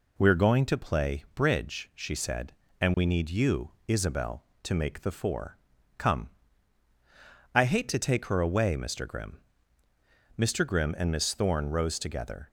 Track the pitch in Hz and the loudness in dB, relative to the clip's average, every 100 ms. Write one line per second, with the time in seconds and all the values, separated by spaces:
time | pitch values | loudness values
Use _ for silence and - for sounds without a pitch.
0 | _ _ 98 87 104 123 135 139 - 78 | _ _ 6 8 6 4 2 -2 0 0
1 | 71 71 - - 147 87 85 - - - | 0 -4 -8 0 0 2 -2 -12 -14 -14
2 | - 76 - 60 64 _ _ _ 90 90 | -8 -6 -4 -6 -8 _ _ _ 2 4
3 | 90 87 80 92 135 73 60 _ - 110 | 2 2 0 0 0 0 -4 _ -2 0
4 | 92 69 58 60 _ _ - 90 73 - | 0 -2 -6 -8 _ _ -2 0 0 -4
5 | 98 - 104 64 - - _ _ _ - | -8 -4 -4 -4 -10 -16 _ _ _ -4
6 | 117 71 55 _ _ _ _ _ _ _ | -2 -2 -6 _ _ _ _ _ _ _
7 | _ - - - _ 123 127 214 247 123 | _ -20 -20 -20 _ 2 4 0 0 -4
8 | - 123 - 95 85 98 110 71 60 - | 0 -2 0 0 2 2 0 -2 -6 -8
9 | - 58 52 - _ _ _ _ _ _ | -8 -8 -10 -16 _ _ _ _ _ _
10 | _ _ _ - 113 - 165 87 76 85 | _ _ _ -2 -2 0 0 2 2 0
11 | 85 80 - - 101 80 73 80 82 - | 0 0 -2 0 0 0 0 0 -2 -4
12 | 78 71 58 50 - | -6 -8 -8 -10 -12